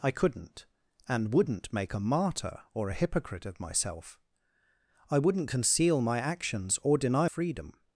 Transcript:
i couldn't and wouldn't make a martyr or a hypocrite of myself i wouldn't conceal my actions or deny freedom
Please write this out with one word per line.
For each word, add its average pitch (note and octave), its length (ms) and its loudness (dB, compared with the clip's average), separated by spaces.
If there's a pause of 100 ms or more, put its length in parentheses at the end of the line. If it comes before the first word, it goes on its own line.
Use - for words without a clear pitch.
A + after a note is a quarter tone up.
i C3+ 80 2
couldn't - 540 -4 (420)
and A2+ 260 0
wouldn't C3+ 400 0
make G2 200 -2
a A2 60 -4
martyr C#3 600 -2 (120)
or G#2+ 160 -4
a G2 40 -4
hypocrite - 520 -4
of G2 140 -12
myself E2 600 -6 (880)
i C#3+ 100 4
wouldn't F#3 300 2
conceal D3 520 4
my A#2+ 180 2
actions A#2 640 -2
or D3 140 6
deny C3+ 300 2
freedom E3 560 -4 (140)